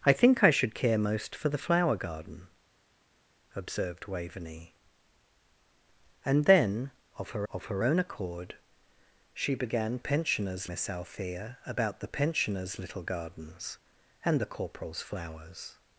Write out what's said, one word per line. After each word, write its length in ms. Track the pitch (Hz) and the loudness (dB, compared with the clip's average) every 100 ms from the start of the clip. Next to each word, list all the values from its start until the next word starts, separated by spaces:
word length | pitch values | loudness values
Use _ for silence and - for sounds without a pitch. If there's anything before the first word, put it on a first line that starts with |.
"I 100 | - | 6
think 300 | - 247 254 | 8 8 8
I 60 | 185 | 6
should 240 | - 113 | 6 0
care 240 | - 120 110 | 2 2 4
most 380 | 104 107 - | 2 0 -4
for 140 | - 147 | -4 -2
the 100 | 143 | -2
flower 360 | - 175 170 | 2 2 4
garden," 520 | 104 90 80 85 85 92 _ _ _ _ _ _ _ _ _ _ | 2 -2 -6 -10 -14 -16 _ _ _ _ _ _ _ _ _ _
observed 520 | - 92 - 92 85 - | -8 -6 -2 -2 -4 -6
Waveney. 680 | 92 87 95 82 80 82 _ _ _ _ _ _ _ _ _ _ _ _ _ - _ | -6 -4 -8 -8 -10 -14 _ _ _ _ _ _ _ _ _ _ _ _ _ -20 _
And 220 | 139 143 | 2 4
then, 460 | 151 190 107 107 135 _ _ | 8 8 6 0 -4 _ _
of 160 | - - | -10 -6
her 180 | 107 101 | -4 -4
of 160 | - - | -6 -4
her 180 | 98 | 0
own 160 | 117 175 | 2 2
accord, 560 | 180 - 92 87 92 - _ _ _ _ _ _ _ | 0 -4 -6 -4 -10 -12 _ _ _ _ _ _ _
she 200 | - - | -6 -2
began 460 | 131 113 113 110 123 | -2 0 0 0 -2
pensioners 720 | - 147 165 - 98 92 - | 0 0 0 -2 -2 -2 -6
Miss 240 | 87 - | -6 -4
Althea 680 | 90 87 - 92 90 110 127 - | -4 -6 -6 -6 -6 -8 -10 -6
about 340 | 120 110 - | 0 0 -2
the 80 | - | -8
pensioners' 680 | - 147 160 - 95 92 - | 0 0 0 -2 -2 -4 -6
little 260 | 92 95 | -6 -6
gardens, 720 | 85 90 82 82 80 87 - - _ _ _ _ | -4 -4 -6 -10 -12 -10 -12 -12 _ _ _ _
and 140 | 165 151 | 0 2
the 80 | 113 | 0
corporal's 540 | - 92 - 82 82 | -4 -6 -6 -8 -8
flowers. 760 | - 95 82 80 80 90 - - _ | -8 -6 -6 -8 -12 -14 -16 -18 _